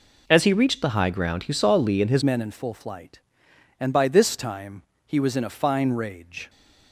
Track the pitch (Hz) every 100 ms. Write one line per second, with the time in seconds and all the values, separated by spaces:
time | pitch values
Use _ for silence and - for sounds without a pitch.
0 | _ _ _ 190 202 196 208 - 156 107
1 | 92 90 85 85 - 143 208 208 120 98
2 | 107 135 139 123 107 - 127 104 113 92
3 | 90 - _ _ _ _ _ _ 131 135
4 | 135 165 226 - 120 98 98 101 _ _
5 | _ 147 135 127 113 - 147 135 135 117
6 | 110 90 85 87 - _ _ _ _